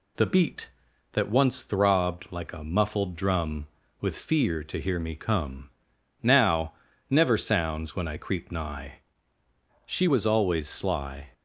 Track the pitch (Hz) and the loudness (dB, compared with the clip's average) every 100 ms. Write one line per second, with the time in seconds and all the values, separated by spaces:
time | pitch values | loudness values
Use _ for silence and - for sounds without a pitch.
0 | _ - 101 185 175 - - _ _ _ | _ -2 2 4 2 -2 -18 _ _ _
1 | _ - 101 117 135 - - 95 101 95 | _ -4 2 2 2 0 -4 2 4 4
2 | 90 85 - 87 82 82 73 92 101 104 | 2 -4 -10 -10 -8 -8 -2 2 2 0
3 | 95 85 95 92 80 76 73 _ _ _ | -2 -2 0 0 0 -4 -8 _ _ _
4 | 98 - - 160 110 80 78 82 78 87 | -4 -4 -2 0 0 -2 -4 -4 -2 -2
5 | 82 78 - 104 71 67 69 _ _ _ | -4 -6 -2 0 -2 -8 -14 _ _ _
6 | _ _ 117 135 104 80 80 _ _ _ | _ _ 2 4 4 0 -2 _ _ _
7 | _ 139 151 107 - 101 80 78 80 - | _ 2 2 2 2 0 0 -4 -6 -4
8 | 82 76 - 92 - 85 76 71 71 - | -4 -6 -4 -4 -4 -6 -6 -8 -12 -16
9 | _ _ _ _ _ _ _ _ - - | _ _ _ _ _ _ _ _ -10 0
10 | 180 131 107 110 95 82 78 - 98 80 | 2 4 4 4 4 0 -2 -4 -2 -2
11 | 69 69 69 _ | -4 -10 -14 _